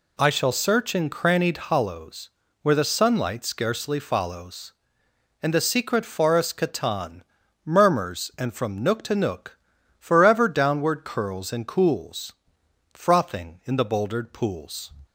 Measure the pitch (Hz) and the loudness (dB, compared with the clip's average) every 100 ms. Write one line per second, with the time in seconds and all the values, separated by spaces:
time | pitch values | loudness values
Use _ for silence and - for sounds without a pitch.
0 | _ - 143 - 135 - - 226 - - | _ 0 0 2 -2 0 0 0 0 -2
1 | 151 - 170 175 175 170 - 156 101 82 | -2 0 2 2 2 -2 -2 0 0 -6
2 | 80 - - _ _ _ 147 151 143 - | -14 -18 -20 _ _ _ 2 2 2 2
3 | 226 226 92 117 - - 113 120 - 147 | 2 2 0 -4 -8 -4 -4 -4 -4 -6
4 | - 113 87 87 90 - - _ _ _ | -2 -2 -2 -8 -14 -16 -18 _ _ _
5 | _ _ _ _ 156 160 - 247 233 226 | _ _ _ _ 0 0 0 -2 0 -2
6 | 220 - 160 165 165 - 165 - 131 101 | -2 0 4 4 0 -4 -6 -2 -4 -4
7 | 85 85 _ _ _ _ - 180 208 127 | -8 -12 _ _ _ _ 0 4 6 4
8 | 90 87 - - 123 - 113 98 139 220 | -2 -8 -10 -6 -6 -4 -6 -2 -2 -2
9 | - 208 143 90 - _ _ _ _ _ | -2 -2 -2 -4 -14 _ _ _ _ _
10 | - 165 196 226 233 147 139 147 151 151 | 2 6 6 6 2 2 2 2 -2 -4
11 | - - 101 95 95 120 113 - 180 110 | -6 -4 -4 -6 -6 -8 -4 2 2 2
12 | 78 - - _ _ _ _ _ _ - | -6 -14 -14 _ _ _ _ _ _ -4
13 | - 175 - 92 85 87 - 131 110 107 | 4 4 2 -8 -10 -14 -4 -2 0 0
14 | 104 117 117 - 113 87 71 - - - | 0 -4 -8 -4 -4 -4 -10 -14 -14 -18
15 | - | -20